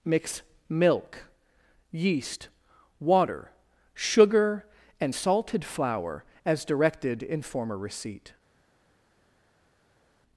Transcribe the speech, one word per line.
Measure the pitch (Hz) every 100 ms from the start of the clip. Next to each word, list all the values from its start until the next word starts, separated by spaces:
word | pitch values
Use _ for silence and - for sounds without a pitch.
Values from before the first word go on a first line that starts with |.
Mix | 170 160 - - - _ _
milk, | 160 175 117 - - - _ _ _ _ _ _
yeast, | 165 190 156 - - - _ _ _ _ _
water, | 147 185 151 80 - _ _ _ _
sugar | - - - 208 214 208 208 - _ _ _
and | 143
salted | - 190 202 226 214
flour | 147 - 131 107 85 76 - _
as | 175 156 -
directed | 143 156 - 135 117
in | 120 156
former | - 131 113 101
receipt. | 101 - 117 98 - _ _ _ _ _ _ _ _ _ _ _ _ _ _ _ _ _ _ _ _